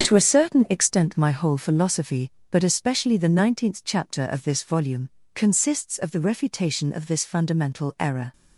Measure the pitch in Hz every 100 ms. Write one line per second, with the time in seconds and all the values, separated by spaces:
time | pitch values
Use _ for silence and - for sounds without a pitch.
0 | - 208 - 285 330 277 226 185 - 196
1 | 165 - 151 135 165 139 - 156 185 -
2 | 151 131 131 - - 180 180 - 247 262
3 | 254 220 165 175 214 240 226 - - 190
4 | - - 131 139 147 139 - 165 139 127
5 | 131 - - - 214 185 294 294 - -
6 | 160 175 180 233 277 - 170 - 147 143
7 | 156 160 - 170 165 165 143 - 143 -
8 | 156 127 127 _ _